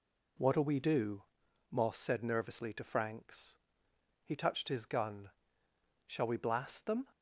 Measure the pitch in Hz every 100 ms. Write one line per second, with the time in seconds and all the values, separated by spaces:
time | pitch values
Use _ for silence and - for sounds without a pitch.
0 | _ _ _ - 131 156 143 143 156 156
1 | 104 101 - _ _ _ _ 123 113 -
2 | - 120 117 113 113 - 117 - 117 123
3 | 110 110 - - - - _ _ _ _
4 | _ _ - 151 170 - - 131 113 131
5 | 107 101 101 _ _ _ _ _ _ _
6 | _ - 120 117 117 117 139 - - 226
7 | 269 _